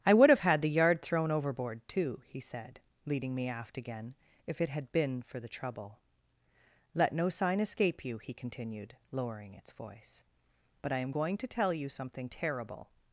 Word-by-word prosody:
I 200 - +9
would 265 +7 +12
have 285 - +10
had 170 -5 +5
the 155 - +2
yard 165 +2 +5
thrown 160 -2 0
overboard, 125 -6 -3
too, 155 -9 -2
he 130 - -11
said, 125 0 -10 0.3
leading 130 -3 -2
me 125 -1 -2
aft 115 0 -7
again, 120 0 -9 0.3
"if 165 - -6
it 170 - +1
had 140 -3 -7
been 140 -6 +1
for 125 +1 -10
the 120 - -11
trouble. 105 -3 -9 0.9
Let - - +3
no 170 +3 +1
sign 185 +1 +2
escape 210 -4 +2
you," 120 -4 -5
he 110 +3 -10
continued, 115 -3 -9 0.2
lowering 115 -6 -6
its - - -15
voice, - - -12 0.6
"but 140 -1 -3
I 130 - +1
am 130 +1 -3
going 155 +7 -1
to 255 - -2
tell 205 -7 +1
you 145 -4 -5
something 130 -2 -3
terrible. 125 -3 -5
135 Hz, 185 wpm, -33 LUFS, 120-165 Hz, 0.9 s, would